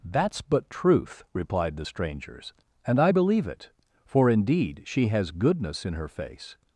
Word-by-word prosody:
"That's - - -1
but - - -1
truth," - - +1
replied 85 -4 -3
the 80 - -8
strangers, 75 -3 -8 0.3
"and 125 +1 +2
I 160 +6 +7
believe 195 +3 +3
it; - - -12 0.3
for 135 -2 +4
indeed 120 - +1
she 130 -4 0
has 105 -6 -1
goodness 140 - -1
in 95 - -4
her 80 -1 -7
face." 75 - -12
110 Hz, 160 wpm, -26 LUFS, -, 0.3 s, I